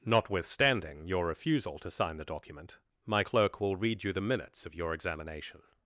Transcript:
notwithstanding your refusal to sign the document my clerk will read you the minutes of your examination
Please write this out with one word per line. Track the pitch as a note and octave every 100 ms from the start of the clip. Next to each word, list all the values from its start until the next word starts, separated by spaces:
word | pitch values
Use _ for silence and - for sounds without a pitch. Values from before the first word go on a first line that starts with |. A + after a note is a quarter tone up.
notwithstanding | A2 A2+ - F#2+ - - C#3 A#2+ D#2+ D2
your | E2 F#2 E2+
refusal | D#2 D#3+ D3+ F#2+ C#2+
to | F2+
sign | - F2+ D#2+
the |
document | D#2 D#2 - D2 E2+ - _ _
my | - G#2
clerk | G2+ A#2 G2+ -
will | G2+ F#2
read | A2+ G#2+
you | G2
the | F#2
minutes | G2+ B2 - - -
of |
your | D#2 E2
examination | E2 F2+ D#2 D#2 D#2 - - _ _